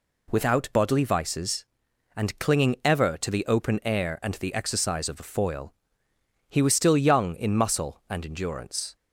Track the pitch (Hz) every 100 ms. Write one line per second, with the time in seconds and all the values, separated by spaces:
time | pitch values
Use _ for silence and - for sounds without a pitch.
0 | _ _ _ 110 123 127 - 113 107 135
1 | 131 90 78 82 90 - _ _ _ _
2 | _ - 107 - - 147 131 123 143 151
3 | 104 78 - 101 - 113 - 107 113 107
4 | 87 80 - 92 95 107 - 104 - 80
5 | 78 76 - - 95 71 69 _ _ _
6 | _ _ _ _ _ 143 139 - 170 151
7 | 139 139 92 80 113 107 113 - 73 -
8 | _ 92 82 78 90 69 58 - - _
9 | _